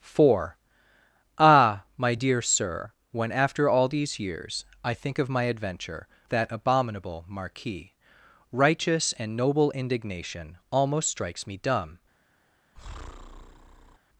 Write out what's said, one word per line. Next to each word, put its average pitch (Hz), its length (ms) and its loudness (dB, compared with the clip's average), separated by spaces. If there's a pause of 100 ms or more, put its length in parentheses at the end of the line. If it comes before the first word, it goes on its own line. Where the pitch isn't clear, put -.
Four, 104 560 4 (800)
Ah, 135 480 8 (100)
my 120 200 0
dear 123 260 2
Sir, 92 540 -2 (180)
when 117 200 -2
after 139 360 2
all 127 220 4
these 147 280 -4
years - 460 -8 (180)
I 120 120 -4
think - 240 -6
of 139 100 0
my 127 160 0
adventure 101 640 -6 (220)
that 113 200 -2
abominable 107 800 -2
Marquis, 95 640 -10 (580)
righteous 160 600 2
and 110 240 -6
noble 143 340 2
indignation 98 880 -6 (140)
almost 139 380 2
strikes - 360 -8
me 98 120 -10
dumb. 90 420 -4 (2250)